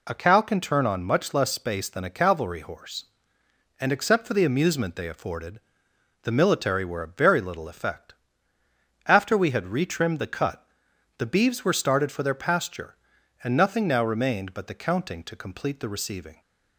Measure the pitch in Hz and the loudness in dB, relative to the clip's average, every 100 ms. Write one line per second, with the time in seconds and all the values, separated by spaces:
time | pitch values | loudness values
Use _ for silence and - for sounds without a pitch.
0 | - 120 180 196 220 196 - 143 123 95 | -10 0 6 6 6 -2 0 0 2 -2
1 | 90 165 - 147 131 - 123 98 - 95 | 0 0 0 0 0 -2 -4 -4 -4 -6
2 | 90 - 180 175 101 85 - 82 - - | -8 0 2 2 -2 -6 -10 -16 -12 -12
3 | - _ _ _ _ _ _ _ 131 135 | -14 _ _ _ _ _ _ _ -2 -2
4 | - 226 - 202 165 127 165 143 95 90 | 2 2 2 2 2 4 2 0 -4 -4
5 | 85 80 101 82 82 107 _ _ _ _ | -8 -8 -6 -6 -8 -14 _ _ _ _
6 | _ _ - 120 185 175 107 95 92 85 | _ _ -2 2 4 2 0 -2 -2 -6
7 | 80 87 165 165 92 82 80 - 110 80 | -8 2 4 4 -2 -10 -12 -6 -8 -8
8 | - _ _ _ _ _ _ _ _ _ | -18 _ _ _ _ _ _ _ _ _
9 | - 190 - 214 175 120 90 120 180 - | 4 4 6 2 4 2 -2 -4 -2 0
10 | 170 160 107 - 127 - _ _ _ _ | 0 0 -4 -2 -2 -2 _ _ _ _
11 | _ _ 113 185 247 240 190 - - 135 | _ _ -2 2 2 0 -2 -2 2 2
12 | 143 - 139 131 - 175 - - - _ | 0 -2 -4 -2 0 -2 -2 -12 -16 _
13 | _ _ _ _ 123 131 190 226 196 123 | _ _ _ _ -2 2 2 2 2 2
14 | 113 110 131 107 95 - - 101 - 180 | 2 0 0 -2 -6 -10 -12 -6 -2 -2
15 | 175 85 - - 98 90 143 139 117 101 | -2 -10 -12 -12 -12 -6 -8 -6 -8 -6
16 | - 98 80 - _ _ _ | -6 -8 -10 -20 _ _ _